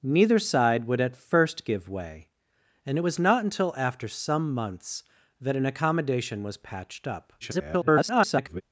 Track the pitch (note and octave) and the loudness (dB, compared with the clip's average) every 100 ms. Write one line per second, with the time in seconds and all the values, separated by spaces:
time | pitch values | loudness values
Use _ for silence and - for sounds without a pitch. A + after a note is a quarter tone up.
0 | C3+ D#3 A3 A3+ - C3+ A#2+ A#2 A#2 B2 | 2 4 6 4 2 2 4 2 0 0
1 | B2+ B2+ _ E3+ D#3+ - - G2+ F2 F#2+ | 0 -2 _ 4 4 0 -4 -4 -4 -10
2 | E2+ D#2 - _ _ _ _ _ C#3 D3 | -10 -14 -20 _ _ _ _ _ -4 -2
3 | F3 E3 F3+ B3 G#3+ - F#3 C3 B2+ - | -2 2 4 4 0 -2 -2 0 -4 -4
4 | A2+ - - D3+ D#3 B2+ G#2+ F#2 - - | -10 -8 -2 -2 0 -2 -4 -8 -12 -14
5 | _ _ _ _ B2+ C3+ C3+ C3 D#3+ E3 | _ _ _ _ -4 0 -2 0 0 0
6 | C#3+ B2 - G#2 G2+ - - F#2+ F2+ - | 0 -2 -2 -6 -8 -10 -12 -12 -12 -12
7 | C#3 A2 _ _ - D#3+ - F3+ D#3+ D3+ | -10 -10 _ _ -6 -6 -2 0 4 4
8 | - B3 G3 D3 - F3+ _ | 4 2 4 2 -2 -12 _